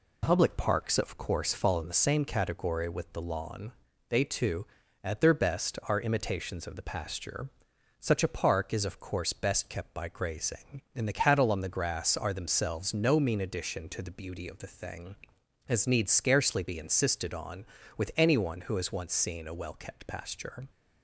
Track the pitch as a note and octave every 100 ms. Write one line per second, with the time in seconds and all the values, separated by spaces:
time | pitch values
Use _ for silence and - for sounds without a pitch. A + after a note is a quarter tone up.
0 | _ _ - F3+ C#3 - - E2 - -
1 | - - - E2 D#2 - G2+ F2 E2 -
2 | - D3+ C#3 A2+ F2+ E2+ F2+ E2 E2+ E2+
3 | E2+ E2+ E2+ D#2+ D#2+ G2 G#2+ - _ _
4 | _ A#2+ C#3 - A2+ E2 - _ _ _
5 | F#2+ A2 D#3+ D#3 F2+ D#2+ - - - G#2
6 | A2 A2 - F#2+ - F2 D#2+ D#2 - F2
7 | D2 - - - C#3 _ _ _ _ _
8 | - D#3 E3 - D#3 F#2+ - A2 G2 -
9 | - C3 - - G2+ G2 - G2+ - -
10 | E2+ - F2 D#2+ - - - C#3 _ B2+
11 | G#2+ - - C#3+ A#2+ G2 F#2 F#2 F2 E2
12 | - - G#2+ F#2 F2 - F#2 E2 F#2+ G#2+
13 | A#2 D#3 C3+ G#2+ F#2 F2+ - F#2+ E2 -
14 | F#2 F2 F#2 E2+ F2+ - - - F2+ F2
15 | F2+ G2 - _ _ _ - A#2 B2+ B2
16 | G#2 - - C#3 - - F2+ D#2+ D#2 -
17 | C#3 - F2 E2 D#2+ F2+ - - - -
18 | A2 - E3 C3+ F2 F2 - G#2 F2+ F#2+
19 | F#2 - - E2+ D#2+ E2+ D#2+ - - -
20 | - - - - - - C3+ _ _ _